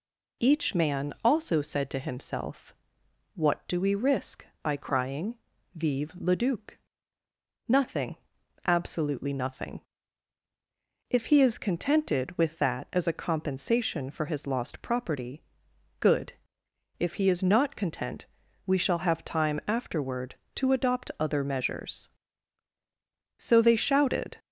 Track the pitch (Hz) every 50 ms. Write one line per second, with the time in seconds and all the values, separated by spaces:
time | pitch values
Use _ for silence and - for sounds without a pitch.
0 | _ _ _ _ _ _ _ _ 220 254 294 302 - - - 175 165 147 143 135
1 | 139 147 - _ - 233 294 320 - - 175 151 143 - - 143 139 139 - 131
2 | 135 151 127 127 - - - 127 - - 143 - _ - _ _ _ _ _ _
3 | _ _ _ _ _ _ _ 185 156 147 - - _ - 180 180 185 196 202 196
4 | 233 277 277 202 - - - - - _ _ _ _ 156 147 139 - - 143 127
5 | 127 131 135 143 175 220 240 _ _ _ _ _ _ _ _ 165 160 151 139 135
6 | 147 151 - 180 165 175 180 175 240 269 254 - _ - - _ _ _ _ _
7 | _ _ _ _ _ _ _ _ _ _ _ _ _ - 226 277 269 - - 151
8 | 131 117 165 _ _ _ _ _ _ _ _ _ _ - 175 170 170 - - 170
9 | 156 147 143 - - 139 139 135 127 135 - - - - - - _ _ _ _
10 | _ _ _ _ _ _ _ _ _ _ _ _ _ _ _ _ _ _ _ _
11 | _ _ - 240 - - 294 285 269 247 226 - - 208 175 170 - 254 294 311
12 | 302 - 151 131 127 - - - 165 160 - - 147 127 123 127 - _ - 147
13 | 147 170 160 - - - 165 151 - 147 135 135 - - 233 247 220 - - 165
14 | 131 131 - - 151 143 165 139 - 143 135 127 120 - - - - - 233 247
15 | - - 151 127 123 120 135 - _ _ _ _ _ _ _ _ _ _ _ _
16 | - 202 156 - - - - _ _ _ _ _ _ _ _ _ _ _ _ _
17 | 175 170 - - 196 190 180 175 190 180 196 233 285 277 - - 202 165 - -
18 | - 123 - - - _ _ _ _ _ _ _ _ - 190 180 - - 175 170
19 | 170 190 165 - - - - 160 156 151 151 151 - - 220 240 - - - 170
20 | 135 131 127 127 127 131 - _ _ _ _ - - 262 269 262 - 247 247 247
21 | - - - - 156 151 - 143 139 139 139 131 120 - - - - - - -
22 | - - _ _ _ _ _ _ _ _ _ _ _ _ _ _ _ _ _ _
23 | _ _ _ _ _ _ _ _ - - 233 226 214 233 233 214 - - 277 285
24 | 294 254 - - - - - - _ _